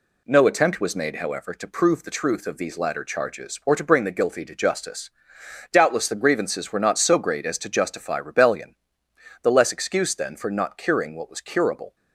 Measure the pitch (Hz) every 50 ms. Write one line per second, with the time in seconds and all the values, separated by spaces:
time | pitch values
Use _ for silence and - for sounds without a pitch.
0 | _ _ _ _ _ - 135 143 135 104 - - 151 175 185 - 101 90 - 92
1 | 78 78 76 80 82 76 71 67 - - 90 _ 101 98 - - 170 175 165 -
2 | - 104 - - - 143 113 95 - 95 80 - 87 80 - 85 85 78 76 -
3 | 71 - - 82 69 65 - - 64 - - - _ 139 147 - 156 147 165 135
4 | 107 95 90 - 98 85 - 90 78 - - - - 92 76 - - - - -
5 | - - _ _ _ _ - - - - - - - _ - 175 165 139 120 113
6 | - - 110 104 113 143 143 110 98 92 - 92 90 - - 101 107 107 - -
7 | - - 170 151 - 92 80 73 71 82 85 - - 104 - 110 92 - - -
8 | - - 78 71 71 76 - 120 127 123 107 78 - - _ _ _ _ _ _
9 | _ _ _ _ - - - _ - 117 123 127 120 - - - - - - 190
10 | 185 - - - - 67 78 - - 104 101 101 95 - - - - - 160 113
11 | 78 76 78 80 78 _ - - _ - - 175 170 117 - - - - _ _
12 | _ _